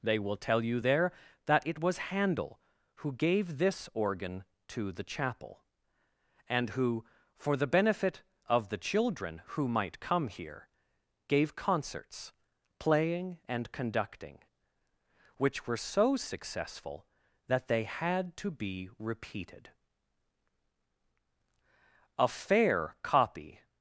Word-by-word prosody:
They 110 -1 +3
will 100 0 -3
tell 115 +3 +2
you 120 +1 0
there 140 +9 +4 0.3
that 150 0 +6
it 165 -1 -3
was 180 +2 0
Handel 195 -3 0 0.4
who 150 -2 -5
gave 165 - +1
this 190 +3 +1
organ 95 -3 -2 0.2
to 105 -6 -5
the - - -8
chapel, - - -5 0.8
and 125 -2 +1
who, 120 -2 0 0.3
for 145 0 0
the 145 +1 +1
benefit 190 +2 +4 0.2
of 120 -4 +2
the 105 - -3
children 100 - -1
who 145 -4 -2
might 110 -5 -1
come 175 -6 +1
here, 90 - -12 0.6
gave 145 +2 +3
concerts, 180 -7 -3 0.5
playing 170 +3 +2
and 120 -2 -4
conducting, 120 -5 -4 1.0
which 140 +1 0
were 120 -1 -1
so 215 - +3
successful 70 - -7 0.4
that 130 +1 +1
they 115 -1 +2
had 175 +8 -2
to 205 - -4
be 95 -8 -7
repeated. 110 -4 -8 2.5
A - - +7
"fair - - +3
copy - - +2
130 Hz, 115 wpm, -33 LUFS, 110-175 Hz, 2.5 s, A